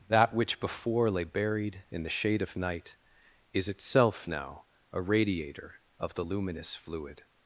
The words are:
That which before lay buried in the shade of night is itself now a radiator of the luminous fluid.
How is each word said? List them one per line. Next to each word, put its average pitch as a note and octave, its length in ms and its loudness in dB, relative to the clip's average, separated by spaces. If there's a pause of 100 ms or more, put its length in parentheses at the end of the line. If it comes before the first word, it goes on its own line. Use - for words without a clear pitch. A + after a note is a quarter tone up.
That A2 260 6
which A2+ 260 0
before A#2 500 0
lay F#2 140 0
buried G#2 680 -2
in E2 120 -6
the D#2+ 60 -6
shade G#2+ 320 0
of F#2 140 -6
night F2+ 400 -4 (580)
is F#2+ 160 0
itself - 580 4
now D2 380 -8 (260)
a F#2 100 -2
radiator F#2 760 0 (240)
of - 160 -6
the F2+ 80 -2
luminous F2+ 560 -4
fluid. D#2 460 -10 (220)